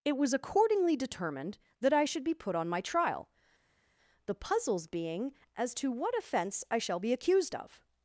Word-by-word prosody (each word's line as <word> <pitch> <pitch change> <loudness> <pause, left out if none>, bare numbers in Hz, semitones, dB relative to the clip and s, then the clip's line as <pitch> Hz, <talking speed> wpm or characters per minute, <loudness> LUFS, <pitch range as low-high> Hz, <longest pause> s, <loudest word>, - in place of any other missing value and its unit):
It 290 -1 +1
was 280 -1 +3
accordingly 390 +3 +4
determined 185 - -5 0.2
that 270 +5 +4
I 295 0 +6
should 300 0 -2
be 330 - +1
put 195 - -4
on 165 0 -1
my 175 +1 0
trial, 340 - 0 1.0
the - - -2
puzzles 380 - -1
being 170 +10 -4 0.2
as 240 +2 -2
to 275 -2 -1
what 410 - -1
offence 195 - -2
I 230 - +3
shall 180 -6 -1
be 225 +6 -1
accused 350 +8 +3
of. - - -11
260 Hz, 180 wpm, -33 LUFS, -, 1.0 s, I